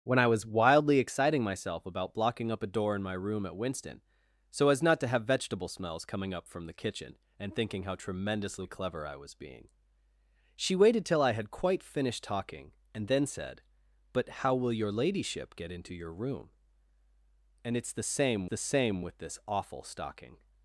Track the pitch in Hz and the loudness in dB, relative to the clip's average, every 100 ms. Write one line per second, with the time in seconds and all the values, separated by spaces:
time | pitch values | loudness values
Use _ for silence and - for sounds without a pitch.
0 | - 127 120 110 110 107 117 147 147 143 | 4 6 6 4 2 6 8 8 8 4
1 | 120 - 139 151 107 95 95 82 95 90 | 4 2 2 4 0 -2 -4 -6 -6 -4
2 | 92 - 113 - 113 110 107 107 104 101 | -4 2 0 0 -4 -2 -2 0 0 0
3 | 95 92 98 107 92 87 123 131 76 55 | -2 -4 -2 -2 -4 -4 -4 -4 -10 -16
4 | _ _ _ _ _ - 143 139 165 160 | _ _ _ _ _ 4 4 6 4 4
5 | 120 120 110 131 - 101 87 - 90 82 | 4 0 2 0 0 -6 -6 -6 -8 -8
6 | - 104 95 87 - 87 82 - 110 - | -6 -6 -4 -6 -8 -12 -12 -6 -6 -6
7 | - - _ _ 101 107 110 98 98 92 | -14 -16 _ _ -6 -4 -2 -4 -6 -8
8 | - 92 101 107 101 - 92 - 92 82 | -6 -4 -2 -2 -4 -8 -12 -6 -6 -6
9 | 73 69 71 - 73 62 - _ _ _ | -10 -10 -16 -16 -14 -14 -20 _ _ _
10 | _ _ _ _ _ - - 185 214 233 | _ _ _ _ _ -6 -2 4 4 4
11 | - 160 131 110 110 - 180 190 - 151 | 2 4 4 2 -4 -2 0 0 -2 -2
12 | 127 - - 101 - 76 67 _ _ 110 | -2 -2 -4 -4 -4 -14 -18 _ _ -8
13 | 104 135 139 - 67 - _ _ _ _ | 0 2 2 -4 -10 -12 _ _ _ _
14 | _ 127 - - 135 131 123 113 104 104 | _ -2 -2 -2 2 2 2 0 0 0
15 | 143 196 - - 67 - 85 87 - 87 | 0 0 -4 -6 -10 -10 -10 -10 -10 -10
16 | 82 82 127 107 - _ _ _ _ _ | -10 -6 -6 -6 -10 _ _ _ _ _
17 | _ _ _ _ _ _ 120 120 - - | _ _ _ _ _ _ -4 -4 -4 -6
18 | 107 - 139 107 90 107 - 139 120 95 | -4 0 2 2 -2 -6 0 2 2 0
19 | 87 - 80 - - 101 - 64 - - | -4 -8 -12 -12 -4 -4 -4 -14 -12 -10
20 | 73 - 62 - _ _ | -10 -10 -20 -20 _ _